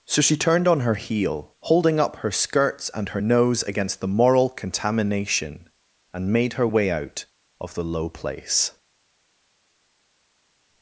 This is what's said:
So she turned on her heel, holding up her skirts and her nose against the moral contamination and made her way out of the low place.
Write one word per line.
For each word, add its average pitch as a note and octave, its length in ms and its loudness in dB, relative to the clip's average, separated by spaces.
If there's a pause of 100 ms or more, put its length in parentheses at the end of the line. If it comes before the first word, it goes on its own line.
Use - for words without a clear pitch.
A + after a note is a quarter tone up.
So - 160 0
she D#3 140 4
turned E3+ 320 2
on E3 140 4
her A#2 140 2
heel, F2+ 680 -4
holding D#3+ 380 2
up - 180 0
her G#2+ 140 -4
skirts - 640 -2
and G#2 160 -6
her G2+ 120 -4
nose A#2+ 440 2
against G2 380 -4
the F#2+ 80 -4
moral B2+ 400 4
contamination G2+ 1200 -4 (440)
and F#2 200 -2
made A#2+ 220 2
her B2 120 0
way G#2+ 260 2
out D2 340 -6 (340)
of - 140 -8
the E2+ 100 -4
low E2 240 -2
place. - 640 -4 (2000)